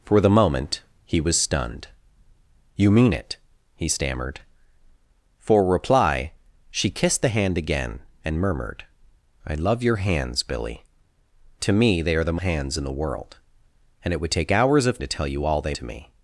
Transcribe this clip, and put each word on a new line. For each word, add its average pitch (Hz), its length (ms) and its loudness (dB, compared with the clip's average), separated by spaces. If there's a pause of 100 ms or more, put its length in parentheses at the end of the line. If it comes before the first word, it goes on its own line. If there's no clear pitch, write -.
For 104 160 4
the 98 100 6
moment 85 520 2 (240)
he 85 160 0
was 80 180 0
stunned. 60 480 -4 (880)
"You 101 160 4
mean 113 220 6
it?" - 240 -10 (380)
he 82 120 -6
stammered. 65 540 -4 (960)
For 107 240 4
reply, 90 720 0 (360)
she - 200 -2
kissed - 320 -2
the - 80 2
hand 98 280 0
again 67 440 -4 (240)
and 78 140 -2
murmured: 76 440 -4 (640)
"I 76 60 -6
love 98 300 -2
your 117 140 2
hands, 76 460 -4
Billy. 57 420 -10 (760)
To - 100 0
me 101 300 4
they 80 140 0
are 80 100 2
the 82 160 -2
hands 78 420 -2
in 71 80 -6
the 67 140 -6
world, - 380 -6 (680)
and 87 100 -2
it 80 80 -2
would 82 100 -4
take 85 200 -2
hours 131 340 4
of - 140 0
to 67 80 -6
tell 76 200 -4
you 69 160 -4
all 76 160 0
they 73 160 -4
to 64 120 -8
me." 55 260 -14 (120)